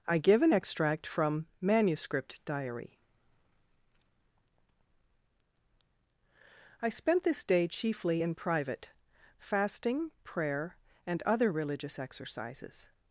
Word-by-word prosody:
I 170 - +4
give 195 +8 +7
an 330 - +7
extract 155 -5 +1
from 155 -1 0
manuscript 180 -9 +1
diary: 135 -6 -6 3.8
"I 230 - +1
spent 335 - +1
this 315 -5 +1
day 175 -2 +4
chiefly 170 -5 -1
in 165 0 -1
private 150 -8 -3 0.5
fasting, 235 +10 -1
prayer, 155 0 -3 0.3
and 175 -1 -3
other 225 +1 +3
religious 145 -2 -4
exercises. 130 -1 -10
170 Hz, 90 wpm, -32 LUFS, 150-215 Hz, 3.8 s, give